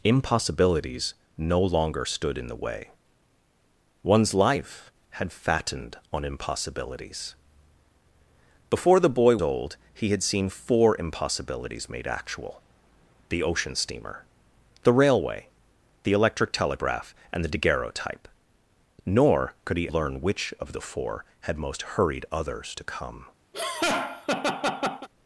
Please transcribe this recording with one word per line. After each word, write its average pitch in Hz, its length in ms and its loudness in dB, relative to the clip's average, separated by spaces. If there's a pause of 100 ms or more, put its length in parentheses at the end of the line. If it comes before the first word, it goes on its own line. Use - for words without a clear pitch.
Impossibilities 90 1080 2 (240)
no 85 240 2
longer 80 440 0
stood 69 340 -4
in 60 80 -8
the 58 80 -10
way. - 320 -8 (1120)
One's 104 320 4
life 98 560 0 (220)
had 92 200 -6
fattened 69 680 -4 (140)
on 73 140 -4
impossibilities. 69 1080 -8 (1400)
Before 180 280 6
the 175 120 4
boy 120 280 6
old, 69 380 -2 (160)
he 107 160 -2
had 101 120 0
seen 95 280 0
four 113 500 4
impossibilities 67 920 -6
made 62 180 -8
actual - 540 -10 (680)
the 85 140 -2
ocean 76 300 -2
steamer, 55 520 -8 (580)
the 120 80 8
railway, 117 560 4 (560)
the 95 80 2
electric 107 400 4
telegraph, 69 640 -2 (160)
and 85 100 -2
the 80 160 -2
Daguerreotype; - 680 -2 (800)
nor 95 480 4 (100)
could 87 140 -2
he 85 120 -2
learn 69 340 -2
which - 380 -2
of - 140 -10
the 57 80 -8
four 57 440 -6 (180)
had 78 160 -4
most 69 360 -8
hurried 73 380 0
others - 420 -6
to - 120 -14
come. 60 420 -12 (2000)